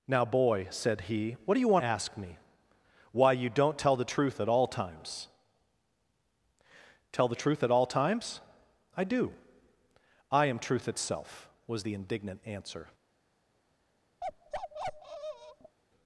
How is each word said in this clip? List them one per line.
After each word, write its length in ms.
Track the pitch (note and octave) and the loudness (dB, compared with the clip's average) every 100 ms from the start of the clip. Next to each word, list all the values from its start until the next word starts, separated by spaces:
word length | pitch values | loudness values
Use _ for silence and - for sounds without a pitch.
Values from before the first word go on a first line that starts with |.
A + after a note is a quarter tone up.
| - | 2
"Now, 180 | C3 | 2
boy," 420 | A#2 C3 B2+ G#2 F2+ | 4 4 4 2 -2
said 320 | - A#2+ G#2 | -2 -2 -2
he, 360 | F2+ A2 A2 A#2+ - | -2 -2 -2 -6 0
"what 80 | |
do 60 | A#3 | 2
you 80 | B3 | 4
want 160 | F#3 | 4
ask 340 | A#2+ G#2+ - - | 4 -2 -4 -10
me?" 220 | F2+ E2+ _ _ _ _ _ _ _ | -12 -14 _ _ _ _ _ _ _
"Why 200 | A2+ C3 | 4 4
you 160 | C3 B2 | 4 0
don't 300 | A2+ D3 C#3+ | 2 2 2
tell 180 | C#3+ B2+ | 2 2
the 80 | |
truth 360 | B2 - C#3 - | 0 2 0 0
at 80 | G#2 | 2
all 180 | A#2+ B2 | 2 2
times?" 640 | - F#2 D#2 D2+ - - _ _ _ _ _ _ _ _ _ _ _ _ _ _ - - _ _ | -2 -6 -8 -14 -14 -16 _ _ _ _ _ _ _ _ _ _ _ _ _ _ -20 -20 _ _
"Tell 160 | - B2 | 0 2
the 60 | |
truth 280 | A#2+ C#3+ D3+ | 2 0 2
at 80 | A#2+ | 4
all 160 | A#2+ B2+ | 4 4
times? 540 | C3+ D3 A3+ - - - _ _ _ _ - | 2 0 -2 -6 -12 -18 _ _ _ _ -6
I 80 | |
do. 280 | F#3+ B3 G#2+ - - _ _ _ _ _ _ _ _ | -2 0 -2 -6 -20 _ _ _ _ _ _ _ _
I 160 | C#3 D3 | 2 2
am 120 | A#2 | 0
Truth 300 | - B2+ - | -2 -2 0
itself," 600 | - - E2 - - - _ - | -6 -4 -6 -6 -20 -20 _ -8
was 160 | A2+ | -6
the 120 | G#2 | -4
indignant 460 | G2+ F#2+ A2+ G2+ F#2 | -6 -4 -6 -6 -10
answer. 440 | A2 G2+ - - D#2 _ _ _ _ _ _ _ _ _ _ _ _ _ F5+ - _ - D#5+ D5+ - D5+ E5 D#5 D5+ B4 A#4 - - _ _ _ | -10 -10 -10 -14 -16 _ _ _ _ _ _ _ _ _ _ _ _ _ -10 -10 _ -10 -8 -8 -8 -8 -16 -12 -10 -12 -18 -20 -20 _ _ _